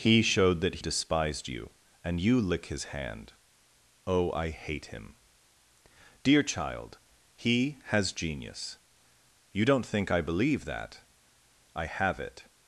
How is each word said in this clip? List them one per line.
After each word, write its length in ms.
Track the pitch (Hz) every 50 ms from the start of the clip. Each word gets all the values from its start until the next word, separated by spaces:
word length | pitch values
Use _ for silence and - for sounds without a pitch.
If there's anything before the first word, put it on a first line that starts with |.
He 220 | - 113 113 113 107
showed 380 | - - 107 95 92 90 80
that 200 | 92 87 - -
despised 680 | - 82 76 - - _ 85 80 78 78 73 - -
you, 220 | - 62 57 52 - _ _ _ _ _ _
and 160 | - 85 87 85
you 220 | 90 113 127 127
lick 260 | 107 90 87 76 -
his 180 | - 78 69 -
hand. 500 | - - 71 67 58 53 55 55 - - _ _ _ _ _ _ _ _ _ _ _ _ _ _
Oh, 260 | 92 92 90 90 87
I 160 | - 78 82 82
hate 380 | 78 - - - 78 69 -
him." 300 | - - 57 53 52 - _ _ _ _ _ _ _ _ _ _ _ _ _ _ - _ - - - - _
"Dear 200 | _ 127 147 147
child, 540 | 139 - - - 78 67 60 58 58 58 - - _ _ _ _ _ _ _
he 440 | - - 117 120 123 127 143 147 - - -
has 260 | - 104 95 92 -
genius. 640 | - 87 80 76 67 60 53 50 - - - - _ _ _ _ _ _ _ _ _ _ _ _ _ _ _
You 140 | - 98 110
don't 180 | 123 139 127 -
think 260 | - - 104 95 -
I 120 | 92 87
believe 420 | 80 82 85 90 117 151 160 87 -
that 380 | 71 64 57 55 - - - - _ _ _ _ _ _ _ _ _ _ _ _ _ _
I 80 | 82 82
have 340 | 80 - - 95 95 82 69
it. 260 | 65 50 - - - _ _ _ _